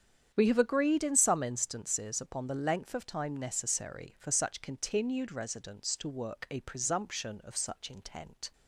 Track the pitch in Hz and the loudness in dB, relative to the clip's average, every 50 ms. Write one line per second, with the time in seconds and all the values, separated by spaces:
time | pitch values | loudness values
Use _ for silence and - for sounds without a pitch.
0 | _ _ _ _ _ _ _ - 220 220 240 240 240 - 269 277 285 294 311 311 | _ _ _ _ _ _ _ 6 6 8 8 6 6 6 6 4 6 6 4 4
1 | 311 294 285 262 - 240 180 156 135 123 123 120 - - - 117 - - - - | 2 4 6 6 6 6 6 4 2 -2 -2 -2 -2 -2 -4 -8 -4 -4 -4 -2
2 | 107 107 113 - 127 - - 135 127 127 135 139 143 156 165 185 190 - - 247 | -2 -4 -4 -4 -6 -4 -6 -6 -4 -4 -4 0 2 0 0 0 -2 -6 -8 -8
3 | - - - 165 147 147 143 139 131 123 - - - - - - - - - - | -6 -4 -4 -4 -2 -2 -2 -4 -4 -2 -2 -2 0 0 -2 -2 -2 -6 -10 -12
4 | - - - _ - 147 - - - - - - - - 135 - - - - 208 | -12 -14 -16 _ -2 2 2 2 2 2 -4 -8 -8 -10 -6 -6 -4 0 0 0
5 | 226 247 262 262 262 226 170 123 113 113 - 113 - - 101 101 - - - - | 2 2 -2 -2 -4 -4 -6 -6 -6 -6 -6 -8 -8 -12 -14 -8 -4 -4 -4 -4
6 | - 151 135 127 117 110 - _ - _ 139 127 - - - 131 - - 170 185 | -4 -6 -4 -4 -4 -6 -6 _ -8 _ -8 -8 -8 -8 -6 -4 0 0 0 0
7 | 214 180 - - - 113 104 101 - - - - - - - _ - - - - | -2 -4 -6 -6 -6 -6 -8 -8 -12 -8 -6 -4 -4 -4 -6 _ -10 -12 -12 -14
8 | - - - - - - - _ - - _ _ _ | -16 -14 -14 -12 -14 -14 -12 _ -12 -12 _ _ _